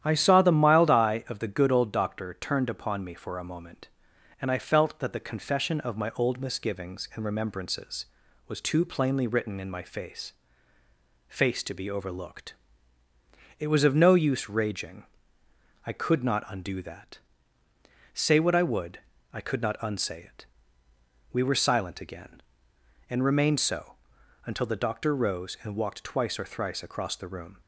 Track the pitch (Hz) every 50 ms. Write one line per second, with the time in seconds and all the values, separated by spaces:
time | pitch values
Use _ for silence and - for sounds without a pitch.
0 | - 151 156 151 - - 185 185 180 180 165 151 151 151 156 165 170 156 139 117
1 | 113 107 110 113 - - 117 98 117 104 98 - 139 131 127 123 123 107 101 110
2 | 95 92 - - 95 90 87 _ - - 143 139 131 117 107 - - 113 101 98
3 | 95 90 85 - - - 90 90 87 90 90 85 85 82 - - - - _ _
4 | _ _ _ _ _ - - _ - 131 131 123 - - - 151 156 151 - _
5 | - 117 - 110 - - - 104 - - 139 139 - - 165 151 - 123 101 107
6 | 104 92 - - 120 123 123 127 135 131 - - - 113 95 92 87 90 95 -
7 | - - - 113 110 107 104 107 110 110 - 95 90 82 - - - _ - -
8 | - _ _ _ _ _ _ _ _ - 113 - - - - 156 175 - - -
9 | 131 131 139 135 127 113 113 117 - 110 98 98 95 95 92 90 90 - - 107
10 | 92 82 - - - - _ _ _ _ _ _ _ _ _ _ _ _ _ _
11 | _ _ _ _ _ _ - - 139 127 117 - - - 95 90 95 101 98 101
12 | 95 95 90 90 90 - - - _ - - _ _ _ _ _ _ _ _ _
13 | _ _ _ _ _ _ - - - - - _ 151 151 156 147 139 143 135 151
14 | 165 185 185 180 156 147 135 - - - 101 113 110 107 101 - - 85 92 95
15 | - _ _ _ _ _ _ _ _ _ _ _ _ _ _ _ _ - 110 -
16 | - - 165 143 123 123 107 95 - - 101 95 90 98 95 95 90 85 82 -
17 | - _ - - _ _ _ _ _ _ _ _ _ _ _ _ _ - _ _
18 | - - _ - - - 156 156 160 175 165 175 180 151 117 98 87 85 92 -
19 | _ _ _ _ _ _ - 113 - - - 117 117 107 107 - - 107 104 95
20 | - - 82 82 87 - - - - _ _ _ _ _ _ _ _ _ _ _
21 | _ _ _ _ _ _ - 127 127 131 139 - - - 123 117 95 87 82 -
22 | - - - 87 87 - - - _ _ _ _ _ _ _ _ _ _ _ _
23 | - _ 123 123 131 135 143 143 147 151 151 139 - - 95 80 - - - _
24 | _ _ _ _ - _ _ _ - - 110 - 127 110 113 101 123 110 113 -
25 | - 151 147 135 120 104 92 90 92 95 - - - 110 101 104 110 101 - -
26 | _ - - 139 123 107 - - 95 - - - 107 95 87 - - - - -
27 | 95 90 - - 98 87 95 90 85 87 98 - _